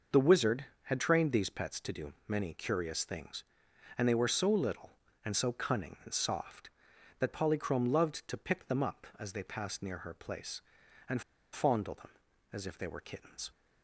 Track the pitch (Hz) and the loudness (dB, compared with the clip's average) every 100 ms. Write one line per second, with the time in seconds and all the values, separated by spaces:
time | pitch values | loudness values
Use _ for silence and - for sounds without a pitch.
0 | _ 139 135 180 110 123 - _ - 127 | _ 6 8 8 6 2 -4 _ -6 -2
1 | - 165 156 120 92 - 82 - - 85 | 4 4 6 4 2 -4 -6 -6 -8 -6
2 | 73 - - 104 90 78 - 98 82 78 | -8 -12 -4 -2 -2 -6 -2 -2 0 -4
3 | - 87 71 - _ _ _ _ - - | -4 -6 -8 -16 _ _ _ _ -12 0
4 | 123 117 123 - 190 214 120 - - _ | 2 4 2 2 2 2 0 -4 -12 _
5 | _ _ 107 101 127 120 - 120 80 - | _ _ -4 0 0 -2 -2 -2 -2 -14
6 | - - - 92 - - - _ _ - | -8 -4 -2 -2 -6 -14 -20 _ _ -20
7 | - _ 127 - 156 156 - 131 123 147 | -20 _ -4 0 2 2 2 2 4 4
8 | 165 - - - - - - 131 123 - | 2 -2 -10 -10 -4 -4 0 0 0 -4
9 | - - 107 98 92 - 101 - 98 90 | -20 -12 -8 -8 -8 -8 -6 -6 -8 -8
10 | 87 - - 101 - - _ _ _ - | -10 -12 -10 -8 -8 -14 _ _ _ -20
11 | - 131 - _ _ - 147 113 98 - | -6 -6 -6 _ _ 0 2 2 0 -8
12 | - _ _ _ _ 104 95 - 90 78 | -14 _ _ _ _ -8 -8 -6 -8 -8
13 | - - - - - _ _ _ | -12 -14 -14 -14 -14 _ _ _